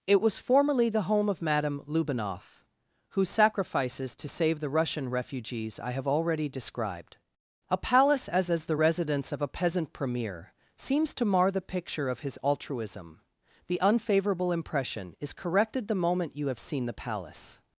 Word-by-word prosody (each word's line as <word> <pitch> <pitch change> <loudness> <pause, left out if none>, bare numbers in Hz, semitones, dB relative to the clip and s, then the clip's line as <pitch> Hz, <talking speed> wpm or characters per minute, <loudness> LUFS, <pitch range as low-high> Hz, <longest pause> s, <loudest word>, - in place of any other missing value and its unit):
It 200 0 +7
was 220 -2 +2
formerly 265 -2 +4
the 220 -1 +1
home 210 +1 +2
of 190 -4 -2
Madame 150 -2 +1
Lubinoff, 135 - -3 0.5
whose 190 -2 +1
sacrifices 135 - +1
to - - -9
save 160 +1 0
the 150 -2 -3
Russian 155 -2 0
refugees 120 -4 -5
I 125 - -4
have 135 +2 -4
already 155 +1 +1
described. 110 - -6 0.5
A - - +2
palace 270 +2 +5
as 180 0 +1
as 165 -2 +1
the 160 0 -1
residence 155 -3 +1
of - - -5
a 145 - +1
peasant 175 +1 -1
Premier 115 - -5 0.2
seems 295 +3 0
to 240 - +1
mar 190 -1 +4
the 190 -1 -1
picture 175 -6 -4
of 125 +4 -3
his 140 -3 -6
altruism; 110 - -3 0.5
the 180 0 -1
unfavorable 195 -4 +3
impression 130 - -3
is 145 - -6
corrected 210 +6 0
the 215 - +2
moment 175 -4 0
you 145 -1 -2
have 130 -3 -3
seen 135 -5 -4
the 120 - -4
palace. 100 -9 -8
155 Hz, 165 wpm, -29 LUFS, 130-190 Hz, 0.5 s, It